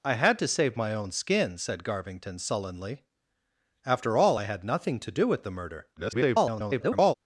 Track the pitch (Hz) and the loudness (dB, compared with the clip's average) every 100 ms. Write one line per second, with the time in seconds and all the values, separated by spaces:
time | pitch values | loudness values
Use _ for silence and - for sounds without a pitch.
0 | 143 117 175 233 156 - 143 120 110 107 | 0 4 4 4 0 2 2 0 -2 -2
1 | 101 - - 208 135 90 - 92 92 101 | -4 -8 0 0 0 -4 -6 -6 -4 -4
2 | 95 92 101 90 - 110 95 90 98 139 | -6 -10 -10 -10 -4 -4 -4 -8 -10 -10
3 | _ _ _ _ _ _ _ _ 131 127 | _ _ _ _ _ _ _ _ -2 0
4 | 120 113 196 113 104 101 98 151 - 120 | 2 4 4 4 -2 -4 -2 -2 -2 -4
5 | - 104 240 156 101 92 85 80 - - | -4 0 0 0 -4 -8 -10 -12 -16 -8
6 | 131 117 139 123 143 110 104 120 160 156 | -4 2 2 4 2 0 -2 0 0 4
7 | 190 - | 4 4